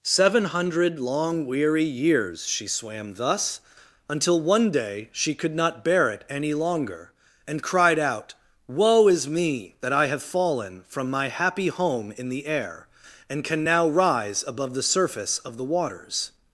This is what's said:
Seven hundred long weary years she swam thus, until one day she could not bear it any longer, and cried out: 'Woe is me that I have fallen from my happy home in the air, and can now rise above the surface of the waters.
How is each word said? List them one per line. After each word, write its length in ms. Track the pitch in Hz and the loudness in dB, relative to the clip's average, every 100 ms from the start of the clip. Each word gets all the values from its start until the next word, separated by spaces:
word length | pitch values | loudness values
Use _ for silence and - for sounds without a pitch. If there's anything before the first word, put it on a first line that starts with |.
Seven 420 | - - 190 226 | 0 4 4 4
hundred 540 | 196 170 175 165 175 160 | 0 0 0 2 0 0
long 460 | 123 143 160 165 | -4 -2 -2 -2
weary 380 | 135 135 151 156 | -2 0 2 2
years 640 | 156 123 156 147 95 82 | 0 0 2 2 0 -6
she 200 | - - | -6 -6
swam 480 | 107 - 113 107 107 | -4 -6 -6 -10 -10
thus, 460 | 98 127 202 - - _ - - _ - | -4 -2 -2 -4 -6 _ -20 -20 _ -8
until 320 | 147 175 170 | -2 2 2
one 300 | 156 214 226 | 4 4 4
day 380 | 143 107 101 110 | 2 -2 -8 -10
she 240 | - 156 | -4 -4
could 200 | 147 165 | -2 -4
not 280 | 156 165 117 | 0 -2 0
bear 260 | 160 180 131 | 0 2 2
it 140 | 101 - | -2 -8
any 280 | 143 151 | -6 -4
longer, 560 | 147 165 170 120 82 87 _ _ _ - | -2 -2 -2 -4 -8 -18 _ _ _ -10
and 140 | 151 | -8
cried 380 | - 185 175 156 | 0 4 4 4
out: 340 | 147 110 - - _ _ - | 0 -2 -8 -20 _ _ -8
'Woe 400 | 135 214 226 208 | 2 6 8 8
is 200 | 175 135 | 6 2
me 480 | 160 170 131 92 _ | 0 0 -2 -6 _
that 120 | 127 | 0
I 140 | 139 147 | 2 2
have 160 | 139 | 0
fallen 600 | - 180 180 131 101 92 - | -2 0 0 0 -4 -12 -10
from 240 | 139 131 | -6 -2
my 160 | 135 135 | -2 -4
happy 380 | - 180 190 185 | 0 -2 0 -2
home 460 | - 180 123 104 107 | 0 0 0 -4 -8
in 120 | 127 | -6
the 180 | 131 143 | -6 -4
air, 400 | 151 98 82 - _ - - _ | -4 -4 -10 -20 _ -20 -20 _
and 140 | 143 | -8
can 200 | - 160 | -4 -2
now 260 | 156 170 165 | 2 2 4
rise 540 | 156 185 127 104 98 143 | 4 4 2 -2 -6 -6
above 280 | 123 135 | -6 -6
the 80 | 127 | -4
surface 560 | 123 185 175 117 98 - | 0 0 0 -2 -6 -6
of 200 | 131 117 | -8 -10
the 60 | |
waters. 680 | 127 170 156 87 - - - _ _ | -4 -2 -2 -8 -8 -8 -8 _ _